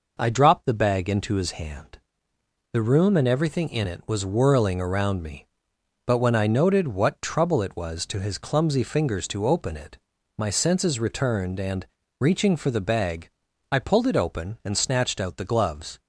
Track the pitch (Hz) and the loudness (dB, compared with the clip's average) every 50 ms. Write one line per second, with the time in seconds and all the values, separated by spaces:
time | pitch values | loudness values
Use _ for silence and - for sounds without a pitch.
0 | _ _ _ - 120 120 110 123 139 156 180 - _ - 120 107 110 104 98 95 | _ _ _ -2 -2 -2 4 6 6 6 6 4 _ -2 0 2 2 2 2 0
1 | 92 98 101 101 - - 104 98 90 85 - - 82 78 73 71 - - - - | 0 0 0 0 0 0 -2 -2 -2 -4 -6 -8 -10 -10 -10 -12 -14 -18 -20 -20
2 | _ _ _ _ _ _ _ _ _ _ _ _ _ _ - 120 110 113 131 156 | _ _ _ _ _ _ _ _ _ _ _ _ _ _ -2 -2 2 4 4 4
3 | 180 202 202 165 131 123 123 135 165 156 - 175 170 - - 117 101 87 87 - | 6 4 4 4 4 2 2 0 0 -2 -2 -4 -4 -4 -4 -4 -4 -4 -6 -8
4 | _ - 110 104 98 95 98 113 131 139 139 127 107 98 92 90 90 90 92 101 | _ -4 -4 -4 -2 -2 0 2 4 6 6 4 4 2 0 -2 -2 -2 0 0
5 | 101 101 98 90 80 76 73 - - _ _ _ _ _ _ _ _ _ _ _ | 0 0 0 -2 -4 -8 -12 -14 -18 _ _ _ _ _ _ _ _ _ _ _
6 | _ - 123 120 123 120 117 110 107 107 110 123 160 190 190 196 180 139 101 92 | _ 0 0 2 2 2 2 4 2 2 4 4 4 4 2 2 0 0 0 0
7 | 104 143 - _ - - - 147 165 175 170 123 98 90 - - 85 82 82 85 | 0 0 0 _ -10 -4 -2 0 0 2 2 0 0 -2 -6 -8 -6 -6 -6 -8
8 | - - - 101 95 104 95 - - - - 151 160 160 139 135 113 - - 147 | -8 -6 -6 -6 -4 -6 -6 -8 -8 -2 0 2 2 2 0 0 -2 0 0 0
9 | 156 135 104 90 - - - 101 101 123 165 156 - 95 80 76 - - - _ | 0 0 -2 -4 -4 -6 -4 -2 0 0 0 0 -2 -8 -8 -8 -12 -16 -20 _
10 | _ _ _ _ _ _ _ - 110 104 98 - - 156 185 185 - 175 139 110 | _ _ _ _ _ _ _ -6 -4 -2 -2 0 0 2 0 2 0 -2 -2 -2
11 | 113 107 - - 139 127 117 101 92 90 92 95 95 95 95 95 - _ _ _ | -4 -4 -2 -2 -2 0 0 0 -2 -2 -4 -4 -4 -4 -4 -4 -6 _ _ _
12 | _ _ _ _ - 156 190 - - 202 180 - - 143 117 107 92 113 113 113 | _ _ _ _ 2 2 2 2 2 2 2 2 0 -2 -2 0 0 0 0 0
13 | 98 87 82 85 85 _ _ _ _ _ _ _ _ _ 143 135 - - 190 233 | 0 -2 -4 -6 -10 _ _ _ _ _ _ _ _ _ -4 -4 0 2 2 2
14 | 233 262 196 135 90 82 - 82 82 95 113 - _ 101 101 - - - 131 127 | 2 2 0 0 0 -2 -4 -8 -8 -8 -10 -10 _ -6 -2 -2 -2 0 0 0
15 | 127 - - - 98 92 - - - 98 117 113 104 85 76 76 73 - - _ | 0 -2 -4 -6 -6 -6 -6 -8 -4 0 0 2 2 0 -2 -8 -12 -16 -16 _
16 | _ | _